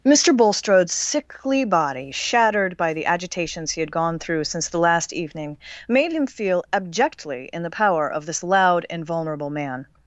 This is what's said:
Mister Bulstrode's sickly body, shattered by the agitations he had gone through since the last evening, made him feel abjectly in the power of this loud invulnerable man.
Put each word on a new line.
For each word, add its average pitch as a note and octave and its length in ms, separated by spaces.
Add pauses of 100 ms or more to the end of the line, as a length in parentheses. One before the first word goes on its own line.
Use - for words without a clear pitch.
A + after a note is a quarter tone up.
Mister C#4+ 300
Bulstrode's G#3 600
sickly - 680
body, C#3+ 480
shattered G#3 640
by E3 180
the D#3 120
agitations F3 640
he E3 120
had D3+ 100
gone E3 280
through D#3+ 280
since - 240
the E3+ 100
last E3+ 320
evening, D3+ 460 (320)
made D4 240
him D4+ 120
feel F#3+ 480
abjectly E3+ 800
in E3+ 120
the E3+ 120
power F3 320
of D3+ 180
this D#3+ 180
loud F3+ 460
invulnerable D#3+ 600
man. C#3 380 (180)